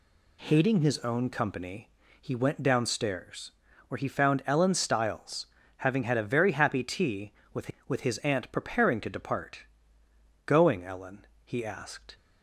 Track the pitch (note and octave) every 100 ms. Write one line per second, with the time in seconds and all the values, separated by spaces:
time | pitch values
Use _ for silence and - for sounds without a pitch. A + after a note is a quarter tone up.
0 | _ _ _ _ - D#3 F3+ G#3+ D3 -
1 | A#2+ A#2+ B2+ - G#2+ F2 F2+ G2+ - _
2 | _ _ - B2 C3 - C#3 B2 A2+ -
3 | A2 F2+ - - - _ _ - _ B2+
4 | C3+ - C#3 C#3 - D3 F#3 F3 - A2+
5 | A2+ E2+ - - - _ _ _ C3+ C3+
6 | A2+ A#2 G#2 C#3 G3 C#3+ C#3+ C3 A#2+ -
7 | E3 G2 G#2 _ _ B2 - - - C3
8 | B2+ A2 D3 C3 - C#3 - - A3 A2+
9 | G2+ G2 - G#2+ - - - _ _ _
10 | _ _ _ _ - D3 E3+ G2 F2+ F#2
11 | F#2 G2+ - _ _ B2 G#2+ F#2 - -
12 | - - _ _